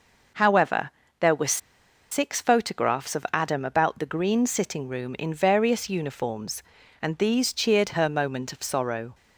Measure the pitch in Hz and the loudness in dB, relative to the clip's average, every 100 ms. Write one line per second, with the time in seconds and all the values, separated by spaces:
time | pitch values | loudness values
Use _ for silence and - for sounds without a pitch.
0 | _ _ _ - 208 196 160 - - _ | _ _ _ 2 4 6 4 0 -4 _
1 | _ _ 170 151 143 - _ _ _ _ | _ _ 2 4 0 -4 _ _ _ _
2 | _ - 285 - - 233 - - 120 127 | _ -4 -4 -2 2 2 2 -2 0 0
3 | - 151 - 160 160 147 131 160 160 - | -4 -6 -2 -2 -2 -2 0 2 2 0
4 | 147 160 185 226 247 - 190 156 131 127 | -6 -2 0 0 0 -2 -4 -6 -6 -8
5 | 127 127 160 156 190 208 226 233 - 185 | -8 -6 -6 2 4 4 2 0 -2 -4
6 | 147 - 123 110 107 - _ _ - _ | -4 -4 -6 -6 -8 -10 _ _ -20 _
7 | 156 160 214 240 254 - - 208 208 170 | -6 0 0 2 0 -2 2 2 2 0
8 | 156 151 143 131 127 - - 139 123 117 | 0 0 -2 -4 -8 -10 -4 -2 -2 -4
9 | 117 117 _ | -8 -14 _